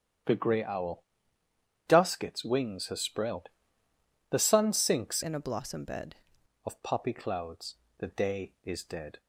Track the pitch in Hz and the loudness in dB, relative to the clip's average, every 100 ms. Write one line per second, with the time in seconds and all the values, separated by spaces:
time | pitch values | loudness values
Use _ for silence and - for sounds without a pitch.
0 | _ _ - 107 117 110 104 98 87 82 | _ _ 2 2 4 2 0 -4 -4 -6
1 | _ _ _ _ _ _ _ _ - 165 | _ _ _ _ _ _ _ _ 6 6
2 | 185 - 90 - 113 127 120 92 - - | 6 -4 -6 -8 0 0 0 -6 -6 -4
3 | - - 113 87 - _ _ _ _ _ | -4 -2 -2 -4 -10 _ _ _ _ _
4 | _ _ _ 135 - 214 214 208 - 156 | _ _ _ 0 6 6 6 2 2 2
5 | 101 - 165 151 139 113 - 160 143 - | 0 -4 -4 -4 -4 -4 -4 -10 -8 -8
6 | - - _ _ _ _ - - - 120 | -8 -16 _ _ _ _ -10 -8 -4 -2
7 | 123 113 117 90 85 82 - - _ _ | -2 -6 -4 -4 -6 -10 -14 -14 _ _
8 | 95 - 98 98 92 _ 98 87 - 82 | -8 0 0 0 -8 _ -8 -8 -6 -10
9 | 76 - | -10 -14